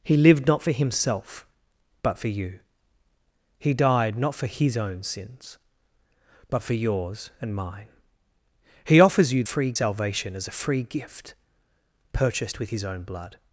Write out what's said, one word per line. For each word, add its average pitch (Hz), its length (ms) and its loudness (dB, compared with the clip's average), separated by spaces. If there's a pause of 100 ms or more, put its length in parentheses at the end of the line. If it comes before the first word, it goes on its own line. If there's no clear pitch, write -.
He 151 140 4
lived 147 300 8
not 151 140 4
for 165 100 -2
himself, 120 720 -2 (560)
but 113 160 0
for - 100 -6
you; 95 320 -6 (1000)
he 147 140 0
died 120 440 2
not 139 160 -2
for - 140 -6
his 139 280 0
own 98 280 -6
sins, - 560 -12 (920)
but 120 140 -4
for - 100 -4
yours 104 560 -4 (100)
and 113 140 -6
mine: 98 340 -8 (960)
he 156 160 8
offers 180 320 6
you 127 160 2
free 131 260 -2
salvation 104 640 -4
as 95 100 -8
a - 120 -10
free 131 260 -2
gift - 500 -10 (760)
purchased - 480 -2
with 107 100 -6
his 104 140 -6
own 92 180 -6
blood. 90 360 -12 (160)